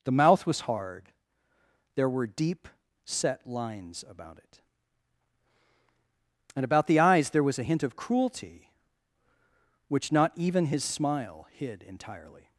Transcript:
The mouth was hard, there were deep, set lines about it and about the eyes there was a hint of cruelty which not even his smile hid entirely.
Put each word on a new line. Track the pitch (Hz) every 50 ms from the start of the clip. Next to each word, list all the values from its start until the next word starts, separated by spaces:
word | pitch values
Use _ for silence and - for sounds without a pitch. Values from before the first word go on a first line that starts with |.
| _
The | -
mouth | 127 139 147 160 190 180 -
was | 170 151 -
hard, | - - 117 104 98 92 90 90 - _ _ _ _ _ _ _ _ _ _ _ _ _ _ _ _ _ _
there | 139 135 131
were | 127 131 123
deep, | 113 - - 156 165 185 _ _ - _ _ _ _ _ _ _
set | - - - - 143 131 - _
lines | 127 120 120 117 113 110 101 90 85 85 - -
about | - 87 87 82 80 80
it | - _ _ _ _ _ _ _ _ _ _ _ _ _ _ _ _ _ _ _ _ _ _ _ _ _ _ _ _ _ _ _ _ _ _ _ _ _ _ _ _ _ _ -
and | 139 131
about | 117 151 151 151
the | - 160 156
eyes | 165 185 185 165 139 -
there | - 156 143
was | 139 127 -
a |
hint | 120 123 165 156 151
of | 123 -
cruelty | - - - 240 247 262 247 - - - 87 82 87 _ _ _ _ _ _ _ _ _ _ _ _ _ _ _ _ _ _ _ _ _ _ _ _ _
which | _ 143 139 - -
not | 151 151 156 165 _
even | 170 170 180 175 185 170
his | 135 147 143 -
smile | - - - 151 143 147 143 120 92 80 78 78 _
hid | _ - 143 127 107 87
entirely. | 87 95 95 90 - - 104 85 76 73 71 71 69 _ _